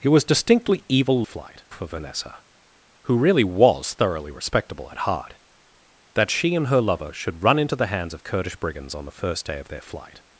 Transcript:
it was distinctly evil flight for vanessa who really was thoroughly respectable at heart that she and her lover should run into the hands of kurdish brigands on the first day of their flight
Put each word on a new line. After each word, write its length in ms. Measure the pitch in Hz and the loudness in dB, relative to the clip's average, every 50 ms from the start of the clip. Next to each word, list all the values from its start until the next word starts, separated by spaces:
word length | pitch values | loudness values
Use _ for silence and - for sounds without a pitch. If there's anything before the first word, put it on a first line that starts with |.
it 80 | - 139 | 4 6
was 140 | 151 151 143 | 6 6 6
distinctly 600 | - 151 - - - 233 240 - - 196 - - - | 4 0 0 6 4 4 4 6 0 0 0 0 0
evil 340 | 131 131 131 131 135 127 110 | 2 2 4 4 2 0 0
flight 400 | - - 80 69 - - - _ _ | -4 -8 -14 -14 -14 -20 -20 _ _
for 140 | - - 92 | -12 -12 -10
vanessa 500 | 78 85 80 73 69 - - - - - - _ _ _ _ _ _ _ _ _ _ _ _ | -10 -8 -10 -10 -10 -10 -10 -12 -12 -16 -20 _ _ _ _ _ _ _ _ _ _ _ _
who 140 | _ - 123 | _ 0 0
really 280 | 117 131 180 196 151 110 | 4 4 4 4 4 2
was 500 | 92 90 92 117 123 82 - - - - | 2 6 6 6 6 6 2 -6 -10 -2
thoroughly 380 | - 117 95 85 78 76 76 | 0 0 0 0 -4 -6 -10
respectable 560 | 71 76 - - - 120 - - - 73 65 - | -12 -10 -8 -2 -2 -2 -2 -2 -14 -14 -12 -14
at 80 | - - | -10 -6
heart 360 | - - 92 71 - - - _ _ _ _ _ _ _ _ _ _ _ _ _ _ _ _ | -4 -2 -2 -4 -6 -14 -20 _ _ _ _ _ _ _ _ _ _ _ _ _ _ _ _
that 180 | 107 107 - | 0 0 2
she 240 | - - - 170 175 | 0 -2 0 0 0
and 100 | 170 151 | 0 0
her 160 | 127 139 127 | 2 2 2
lover 300 | 113 104 90 - 78 76 | 2 2 -2 -2 -4 -12
should 320 | 73 - - 110 85 80 90 | -12 -8 -8 -8 -6 0 2
run 160 | 110 139 151 | 2 4 4
into 160 | 147 143 147 | 0 -2 -2
the 100 | 120 120 | -2 -2
hands 260 | 98 104 92 87 85 | -2 -2 -6 -6 -6
of 120 | 85 82 _ | -10 -12 _
kurdish 320 | - - 95 87 90 - | -4 -4 -4 -4 -4 -6
brigands 400 | - - 82 76 73 69 67 - | -6 -6 -6 -6 -8 -12 -10 -10
on 100 | 76 71 | -10 -10
the 60 | 71 | -12
first 340 | - - - 90 82 - - | -10 -6 -4 -4 -4 -4 -6
day 140 | - 78 71 | -8 -10 -10
of 80 | 71 - | -10 -12
their 140 | - 71 | -14 -14
flight 400 | - - - 78 - 78 - - _ _ _ | -12 -14 -14 -14 -14 -18 -20 -20 _ _ _